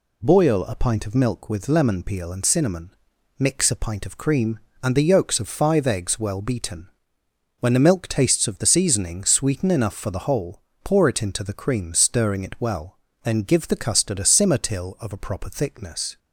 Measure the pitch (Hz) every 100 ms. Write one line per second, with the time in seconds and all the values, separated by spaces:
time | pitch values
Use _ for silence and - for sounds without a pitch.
0 | _ _ 123 190 165 101 - 127 127 107
1 | 113 127 123 87 - 107 110 160 131 92
2 | 87 98 85 92 - - 139 85 85 _
3 | _ _ _ _ 135 - - - - 104
4 | - - - 147 113 113 _ _ 127 131
5 | 156 190 - - 101 - 151 160 131 95
6 | 87 - 107 98 104 123 - 82 87 _
7 | _ _ _ _ _ _ 120 127 151 185
8 | - - 127 - - 104 101 170 185 104
9 | 85 87 98 - 135 131 190 170 107 -
10 | 110 90 - 127 85 - _ _ - 202
11 | 156 - 104 - 98 - - 120 82 80
12 | - 120 110 98 95 - 117 92 80 _
13 | _ _ 120 110 101 170 - - - 101
14 | - 98 98 - 202 135 - 95 92 -
15 | 104 101 - 92 - - 143 - 92 78
16 | - - _